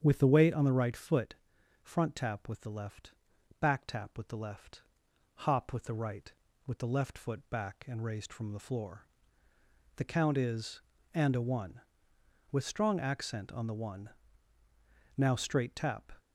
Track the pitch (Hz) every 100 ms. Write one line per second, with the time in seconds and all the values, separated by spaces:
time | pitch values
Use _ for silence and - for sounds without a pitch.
0 | 151 139 135 151 165 156 143 131 120 -
1 | - 147 110 - _ _ _ _ - -
2 | 156 - 120 104 - 110 107 107 101 -
3 | - _ _ _ _ - 151 135 - 117
4 | 104 - 107 110 107 101 - - _ _
5 | _ _ _ - - 131 - 120 - 113
6 | 110 90 - _ _ _ - 120 120 135
7 | 131 - - 113 - 117 98 - - 117
8 | 113 107 - - 110 104 - 123 101 82
9 | _ _ _ _ _ _ _ _ _ -
10 | - 170 156 135 123 113 110 - _ _
11 | _ 170 143 123 120 123 90 120 _ _
12 | _ _ _ _ _ 139 - - 214 185
13 | 135 139 - 110 92 - 113 110 110 95
14 | 107 - - _ _ _ _ _ _ _
15 | _ - 135 123 - 139 123 - 151 104
16 | - - _